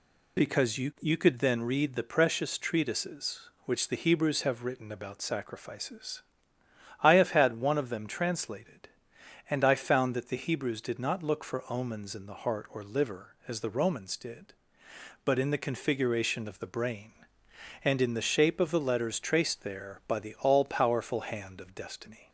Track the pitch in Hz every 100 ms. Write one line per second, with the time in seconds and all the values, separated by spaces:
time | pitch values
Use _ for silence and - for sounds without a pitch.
0 | _ _ _ - 143 - 123 110 131 -
1 | 156 165 175 123 135 117 117 135 143 123
2 | - - 160 - 151 - - 165 135 101
3 | - 95 - - - _ - 123 - 123
4 | 165 165 156 139 143 117 120 131 107 104
5 | 101 101 - 107 - 92 - 107 - 220
6 | - - _ _ _ _ _ _ - -
7 | 151 180 180 160 131 113 131 151 127 113
8 | 107 - 175 175 - 101 - - - _
9 | _ _ - - - 143 131 135 - 139
10 | 127 120 - 123 - 156 131 107 - 120
11 | 127 185 151 151 - 127 - 123 123 110
12 | 101 107 98 95 123 107 - 110 101 120
13 | 131 92 98 _ - 113 113 107 180 131
14 | 98 - 123 117 - - _ _ - -
15 | - - - 127 139 143 - 127 - 135
16 | 127 117 110 - 107 98 101 117 123 107
17 | 110 _ - _ _ - - - 143 135
18 | 127 113 - - 156 160 165 165 135 123
19 | 117 - - 160 165 - 104 95 98 98
20 | - 110 107 - 135 139 139 - 120 120
21 | - 117 - 107 95 95 92 - 90 -
22 | - - -